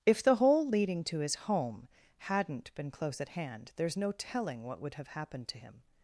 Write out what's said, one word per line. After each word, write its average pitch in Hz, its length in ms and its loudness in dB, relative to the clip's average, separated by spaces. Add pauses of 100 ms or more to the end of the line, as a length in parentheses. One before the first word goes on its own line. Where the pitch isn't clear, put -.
If 220 180 6
the 262 140 8
hole 277 340 6
leading 196 380 2
to 160 160 -4
his 147 140 -2
home 123 540 -2 (300)
hadn't 190 560 -4
been 143 160 -6
close 147 280 -6
at 147 100 -6
hand 127 480 -10
there's 165 200 -2
no 202 140 -2
telling 185 520 -6
what 120 180 -8
would 139 140 -6
have 143 140 -12
happened 143 400 -8
to 120 100 -14
him. 117 280 -20 (180)